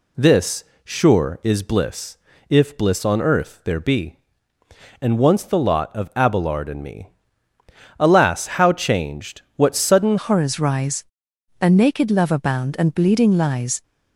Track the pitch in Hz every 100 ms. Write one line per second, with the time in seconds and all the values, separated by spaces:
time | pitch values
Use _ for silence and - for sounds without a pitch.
0 | _ - 147 113 - - _ _ - -
1 | 170 101 69 78 113 104 98 107 62 -
2 | - - _ _ _ 143 139 - 104 92
3 | 107 107 156 120 73 _ - 82 139 131
4 | 78 _ _ _ _ _ _ - - _
5 | 120 113 139 196 - 190 113 78 78 107
6 | 95 123 127 101 82 76 73 71 71 53
7 | - _ _ _ _ _ _ _ - _
8 | 156 185 110 85 - - 180 175 - 101
9 | 73 73 - - _ - 143 - - 190
10 | 214 208 - 196 143 135 151 135 135 -
11 | _ _ _ _ _ _ 180 185 254 -
12 | 233 196 170 160 143 131 131 147 165 170
13 | 175 214 226 180 156 127 123 - _ _
14 | _